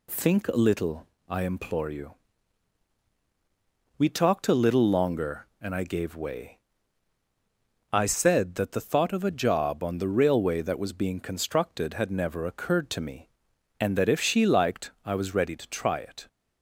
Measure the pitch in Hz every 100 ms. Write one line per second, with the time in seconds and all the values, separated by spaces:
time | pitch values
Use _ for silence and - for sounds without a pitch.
0 | _ - 165 196 - 120 113 98 87 80
1 | - _ _ 92 92 92 - 85 78 73
2 | 71 - _ _ _ _ _ _ _ _
3 | _ _ _ _ _ _ _ _ _ _
4 | 147 - 170 196 - 139 117 127 110 92
5 | 90 82 76 73 - _ 104 92 87 87
6 | 82 82 78 62 64 _ _ _ _ _
7 | _ _ _ _ _ _ _ _ _ 101
8 | 104 - 175 165 90 90 98 117 - 143
9 | 170 95 196 151 123 85 73 73 87 87
10 | 95 104 143 131 92 82 82 90 98 90
11 | 95 92 - 92 - 160 175 - 80 101
12 | 101 95 85 82 85 - - 175 143 -
13 | 78 65 - _ _ _ _ _ 104 95
14 | 95 151 - 226 220 113 87 - - _
15 | - 98 95 95 85 80 - - 110 76
16 | 60 - - _ _ _